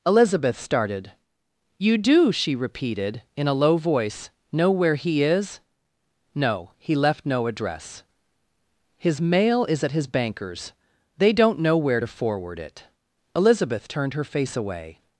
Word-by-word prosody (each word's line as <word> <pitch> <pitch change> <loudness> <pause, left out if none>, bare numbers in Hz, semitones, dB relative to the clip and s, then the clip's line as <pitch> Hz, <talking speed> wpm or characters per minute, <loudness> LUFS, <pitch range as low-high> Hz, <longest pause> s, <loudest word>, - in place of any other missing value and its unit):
Elizabeth 190 - +4
started. 100 -2 -3 0.7
"You 220 +4 +3
do," 280 +6 +5
she 155 -5 -1
repeated, 120 -3 -5 0.2
in 145 0 -2
a 140 - +2
low 150 +4 +4
voice, 155 -11 -2 0.2
"know 170 +5 +3
where 175 -5 +2
he 150 0 -1
is?" 180 +7 0 0.7
"No, - - -2
he 160 - -2
left 150 +2 +1
no 125 -4 -1
address. 110 -9 -7 0.9
His 170 -2 -1
mail 210 +8 +3
is 160 - -2
at 145 - -1
his 155 -3 -2
banker's 105 -9 -5 0.5
they 210 +4 +5
don't 225 -4 +4
know 160 0 +3
where 135 -7 +1
to 120 - -3
forward 100 -7 -6
it." - - -15 0.5
Elizabeth 195 +3 +2
turned 140 -2 -4
her 150 -1 -3
face 135 -2 -4
away. 85 -8 -8
145 Hz, 145 wpm, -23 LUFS, 115-175 Hz, 0.9 s, do